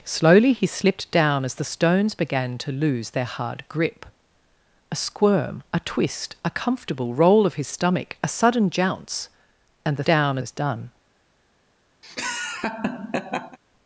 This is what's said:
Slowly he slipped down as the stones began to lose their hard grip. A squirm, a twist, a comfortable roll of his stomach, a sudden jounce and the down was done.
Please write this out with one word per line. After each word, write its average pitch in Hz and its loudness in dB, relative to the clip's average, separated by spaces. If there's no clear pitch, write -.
Slowly 208 6
he 220 0
slipped - -2
down 147 2
as 127 -4
the - -8
stones 190 0
began 131 -4
to - -6
lose 131 -2
their 123 -2
hard 120 -8
grip. - -4
A - -6
squirm, - 0
a 170 -2
twist, - -4
a 170 0
comfortable 131 -4
roll 185 6
of 175 0
his 143 -4
stomach, - -2
a - -2
sudden 226 2
jounce 147 -4
and 147 0
the 139 -4
down 147 2
was 127 -8
done. 123 -6